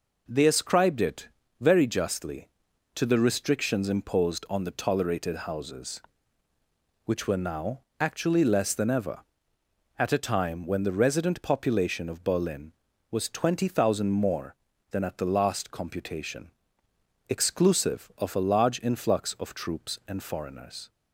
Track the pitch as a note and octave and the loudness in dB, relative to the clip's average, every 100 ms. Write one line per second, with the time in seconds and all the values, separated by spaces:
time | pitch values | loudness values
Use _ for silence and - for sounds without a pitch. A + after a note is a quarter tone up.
0 | _ _ - B2 D3+ - - F3+ F#3 C3 | _ _ -2 4 4 4 2 4 4 2
1 | E2+ - - _ _ _ C3 F#3 B2+ G2 | -2 -2 -20 _ _ _ 4 6 4 0
2 | E2+ - D#2 C#2 - _ _ _ _ - | -2 -6 -8 -12 -14 _ _ _ _ -4
3 | A#2+ A#2+ A#2+ - - C#3+ - G#2 G2 G2+ | 2 4 4 2 -2 -2 0 0 0 -2
4 | - F#2+ F2 E2+ - G2 F2 - - F#2+ | 0 0 0 -2 -6 -4 -4 -4 0 0
5 | F2 E2+ F2+ D#2+ - D#2 D2 C2 B1+ - | 0 -2 -4 -6 -6 -8 -10 -12 -12 -14
6 | - _ _ _ _ _ _ _ _ _ | -18 _ _ _ _ _ _ _ _ _
7 | - A2 - F#2+ F2+ D#2+ E2 C3 _ _ | -4 -4 0 0 -2 -4 -6 -6 _ _
8 | D#3 - E3+ E3+ C#3+ G2+ G2 - A2 C3 | -4 -2 0 4 4 4 2 -2 0 0
9 | F#2 - _ _ _ _ _ _ _ - | -4 -12 _ _ _ _ _ _ _ -4
10 | B2 D3 - G#2 F2+ E2 F2 G2 G2+ F#2 | 0 0 0 0 0 -4 -2 0 0 4
11 | B2+ D3 F3 F3 - C#3 C#3 A2 F2+ - | 2 2 -2 -4 -2 0 2 0 0 -2
12 | E2+ E2 F#2 F2+ E2+ C#2+ D#2 _ _ _ | -8 -4 0 0 -2 -6 -14 _ _ _
13 | _ A2+ - - E3 F3 F#3 - A2+ G#2 | _ -6 -6 -2 0 0 0 2 2 2
14 | G2+ G2+ G2+ D#2+ C2 _ _ _ _ G2 | 2 2 2 -2 -6 _ _ _ _ -4
15 | F#2 - F2+ G2 G2+ F#2 - - F2 F2 | -4 -2 0 2 2 -2 -10 -10 -8 -10
16 | - E2 D2 - E2 _ _ _ _ _ | -8 -10 -10 -14 -16 _ _ _ _ _
17 | _ _ _ - - - F3+ F3+ - B1+ | _ _ _ -2 -2 4 4 4 0 -4
18 | - - F#2 G2+ F#2 G#2 B2 A#2+ A#2+ A#2+ | -10 -6 -2 0 4 4 4 2 -4 -2
19 | A2+ F#2 - - F#2 - - E2 - - | 0 0 0 -8 -12 -8 -6 -6 -8 -12
20 | - F#2+ - E2 C#2+ B1+ B1+ - - _ | -10 -10 -6 -8 -8 -14 -16 -18 -18 _
21 | _ | _